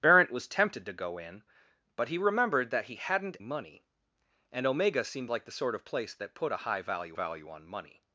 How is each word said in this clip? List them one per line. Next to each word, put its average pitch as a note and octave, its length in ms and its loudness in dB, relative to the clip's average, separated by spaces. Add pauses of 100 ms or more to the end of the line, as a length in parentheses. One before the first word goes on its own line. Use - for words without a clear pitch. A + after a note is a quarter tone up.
Barrent F3 300 8
was A#2+ 160 -4
tempted G3 380 0
to G2+ 80 -8
go F2 240 -4
in. F2 260 -12 (520)
But B2 140 0
he E3 80 -2
remembered G3 540 4
that A#2 140 0
he B2 100 -12
hadn't F#3+ 420 -2
money; G#2 460 -8 (680)
and B2+ 140 -4
Omega C3+ 400 2
seemed B2 260 -8
like A#2 160 -2
the - 60 -16
sort B2 240 -2
of G2+ 100 -8
place A#2+ 300 -6
that - 200 -10
put D3+ 180 -4
a F#2 60 -4
high G2+ 240 -2
value F2 360 -6
value E2 380 -6
on D#2 160 -16
money. F2 360 -12 (140)